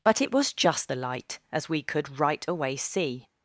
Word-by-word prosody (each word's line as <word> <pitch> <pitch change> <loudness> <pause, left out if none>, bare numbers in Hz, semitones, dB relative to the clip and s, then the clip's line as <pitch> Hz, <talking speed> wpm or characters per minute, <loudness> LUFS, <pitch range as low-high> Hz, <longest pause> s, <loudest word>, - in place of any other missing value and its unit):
But 220 +4 +6
it 275 - +2
was 275 +1 +4
just 170 -4 +3
the - - -2
light, 125 -1 -6
as 155 - -2
we 155 -2 0
could 145 -1 -4
right 150 0 +2
away 145 -6 -1
see. 130 - -2
150 Hz, 210 wpm, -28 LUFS, 135-175 Hz, -, But